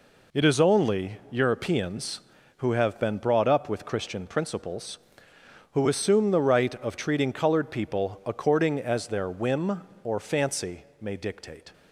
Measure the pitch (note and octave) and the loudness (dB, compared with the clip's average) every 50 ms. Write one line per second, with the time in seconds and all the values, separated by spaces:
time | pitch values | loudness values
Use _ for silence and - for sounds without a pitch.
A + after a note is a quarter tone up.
0 | _ _ _ _ _ _ _ C#3 C#3+ D#3 C3 C3 D#3+ F3+ G#3 G#3 D#3+ A2+ G2+ F#2+ | _ _ _ _ _ _ _ 4 4 4 6 6 6 6 6 4 4 2 2 0
1 | F#2 F#2+ G#2 - - - A#2 A#2+ C3 B2 A2+ - - - - A2 F#2+ F2 G2 B2+ | -2 -4 -8 -12 -14 -6 -2 0 2 2 2 0 0 -2 0 0 0 -2 -6 -8
2 | - - - - - _ - - _ _ _ _ C3 B2 A#2 A#2 A#2 A2 - - | -8 -8 -10 -12 -14 _ -20 -20 _ _ _ _ -2 0 2 2 2 0 0 -2
3 | A#2 G#2+ G#2+ G2 - A#2+ A#2+ A2+ G#2 B2 C#3+ D3 - - G#2+ - - - - A2 | -2 -2 -2 -2 0 2 4 4 4 4 2 2 2 -4 -6 -6 -4 -6 -6 -6
4 | - - - G2+ F2+ - - D3+ E3 - - F#2+ - F2+ F2 A2 - - - - | -6 -6 -8 -10 -10 -4 -4 -4 -4 -4 -8 -8 -8 -8 -8 -8 -10 -12 -16 -18
5 | _ _ _ - - _ _ - - - - - - _ _ C#3+ C#3 C#3+ C#3+ - | _ _ _ -20 -20 _ _ -20 -20 -20 -20 -20 -20 _ _ 0 2 2 0 0
6 | - - G3+ G#3+ G#3+ G3+ F#3+ E3 C#3 C3+ B2+ B2 B2+ B2 - - - A#2 - - | 2 4 4 4 4 4 2 2 4 4 4 4 4 0 -4 -6 -8 -8 -6 -4
7 | - D#3 D3 D3 C#3 C3 A#2+ - D#3+ D#3 D#3+ D#3+ D3 D3+ - B2+ G#2+ - - G2 | -4 -2 0 0 0 -2 0 0 2 2 2 2 0 -2 -4 -4 -4 -2 -2 -2
8 | G2 F#2+ G2+ - - A#2+ A2+ - - D3+ D3 D#3 D#3+ D#3+ D3 C#3 - A#2+ A#2 A#2 | -2 -2 -4 -8 -8 -8 -8 0 2 2 4 4 2 0 0 -2 -2 -2 -2 -2
9 | A2 - A2 G2+ F#2+ F#2 F#2 F#2 A2+ B2 C3+ D3 E3+ G3 G3+ F3+ - - - - | -2 -4 -4 -4 -4 -4 -4 -4 -2 -2 0 0 -2 -4 -4 -6 -8 -18 -20 -12
10 | _ A#2 A2 G#2 - - - D3 C#3 C#3 - - - F2+ F2 E2+ - - _ _ | _ -4 -4 -4 -4 -2 0 0 0 0 -2 -6 -6 -8 -10 -12 -18 -20 _ _
11 | G#2+ G#2 G2+ F#2 G2 G#2 F#2 - - - D#2+ E2 _ - - _ _ _ | -8 -8 -8 -6 -6 -8 -8 -8 -14 -16 -16 -18 _ -20 -20 _ _ _